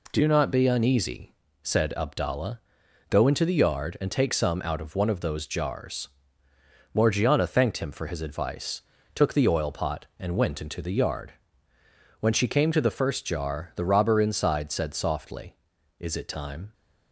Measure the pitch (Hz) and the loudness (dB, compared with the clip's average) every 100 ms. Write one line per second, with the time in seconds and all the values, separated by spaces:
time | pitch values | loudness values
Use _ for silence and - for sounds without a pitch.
0 | - - 151 151 120 127 127 123 117 127 | -2 2 4 4 4 2 4 4 4 2
1 | - 57 - _ _ _ - 98 78 - | 0 -8 -14 _ _ _ -2 0 0 -2
2 | 73 - 71 71 95 117 _ _ _ _ | -6 -4 -4 -4 -6 -8 _ _ _ _
3 | _ 101 123 143 165 175 90 69 78 - | _ 4 4 4 2 4 2 2 -6 -6
4 | 95 - 135 - 95 85 82 78 76 95 | -4 -2 0 0 0 0 -2 -4 -4 0
5 | 107 92 85 78 - 87 71 - - - | 0 0 -2 -4 -4 -4 -4 -6 -12 -12
6 | - _ _ _ _ _ _ _ _ 110 | -12 _ _ _ _ _ _ _ _ 2
7 | 113 101 113 143 87 - 123 - 80 - | 4 4 2 4 2 2 2 0 -8 -6
8 | 80 82 78 73 67 78 - - _ _ | -6 -4 -6 -4 -6 -6 -10 -12 _ _
9 | _ - 143 151 113 82 76 - 78 73 | _ 0 2 4 2 2 -2 -4 -6 -6
10 | - _ 90 90 98 73 76 - 80 104 | -12 _ -4 0 0 -2 -8 -6 -4 0
11 | 107 57 53 - _ _ _ _ _ _ | 0 -2 -10 -20 _ _ _ _ _ _
12 | _ _ 110 - 123 147 160 160 117 - | _ _ 0 2 2 2 2 2 0 0
13 | 135 - - 78 69 71 90 - 90 98 | -2 -2 -4 -4 -2 -4 -8 -4 2 4
14 | 107 110 107 104 92 76 78 - 78 - | 4 4 2 2 0 0 -2 -4 -4 -2
15 | 85 78 - 60 - _ _ _ _ _ | -2 -2 -6 -12 -12 _ _ _ _ _
16 | 85 80 - 78 73 71 104 _ _ _ | -6 -6 -6 -8 -8 -8 -12 _ _ _
17 | _ | _